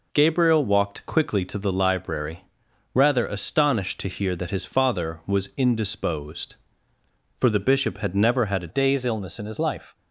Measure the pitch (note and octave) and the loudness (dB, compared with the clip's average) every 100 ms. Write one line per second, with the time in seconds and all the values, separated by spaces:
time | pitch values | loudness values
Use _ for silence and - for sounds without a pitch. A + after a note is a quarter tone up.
0 | _ - D#3 D#3+ E3 D#3+ A#2 G2+ G2+ - | _ 2 2 4 4 4 4 2 2 -4
1 | - - D#3 G#2 F#2 G2+ G2+ F#2 F#2+ F#2 | -2 0 2 -2 -2 -4 -2 0 0 0
2 | F2 D#2 D2+ E2+ _ _ _ _ _ B2+ | -2 -4 -4 -8 _ _ _ _ _ 2
3 | D3 B2+ G2 G2+ - - D3 A#2 F#2 - | 2 2 -2 -4 -2 2 2 2 -2 -6
4 | F#2+ - F#2+ F2 F2+ F#2+ - C3+ C3 F#2+ | -8 -2 -2 -2 -2 -4 -2 0 2 0
5 | E2 E2 - G2 F#2+ - B2+ A2+ G#2 - | -4 -6 -2 -2 -2 -2 0 0 -2 -4
6 | F#2+ D#2 D2 D2 - - _ _ _ _ | -4 -4 -6 -12 -14 -16 _ _ _ _
7 | _ _ _ _ B2 G#2+ A#2 C3+ A2 F#2 | _ _ _ _ 2 2 2 2 0 -2
8 | G2 G2 A2 B2 G2+ G2 E2+ - C3+ C#3 | -2 2 2 2 0 -2 -2 -2 0 0
9 | B2 A2 F#2+ - G#2 A2 D#3 F#2+ - _ | 0 -2 -4 -6 -6 -4 -4 -4 -12 _
10 | _ | _